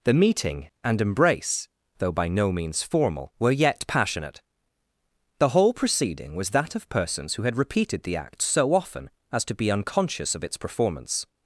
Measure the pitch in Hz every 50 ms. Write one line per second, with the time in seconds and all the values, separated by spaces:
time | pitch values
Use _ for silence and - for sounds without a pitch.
0 | _ 123 120 156 196 226 220 - - 87 71 71 76 - _ _ - 120 113 104
1 | 110 104 98 117 160 175 135 - - - - - - _ _ _ _ _ _ _
2 | - 90 80 90 85 85 90 104 104 98 90 87 85 80 80 - - - - 160
3 | 147 101 78 69 67 - _ _ 113 120 135 139 151 147 - - - - - 139
4 | 107 - - 85 76 71 - - _ _ _ _ _ _ _ _ _ _ _ _
5 | _ _ _ _ _ _ _ _ 151 135 117 180 196 226 240 - 277 240 - -
6 | 147 95 78 - 64 71 76 90 98 - - 139 151 - - 220 - _ - 107
7 | 87 - - - 73 76 - - 107 123 117 120 139 _ - 214 220 - - 90
8 | - 90 87 82 71 - - - - - - 160 135 135 170 190 180 - - 127
9 | 135 135 _ _ _ _ - 117 - - 113 - 113 104 101 101 101 - - 196
10 | 190 165 - - 73 - - 82 - 76 - - - 85 - - 117 104 82 67
11 | 60 - - - - _ _ _ _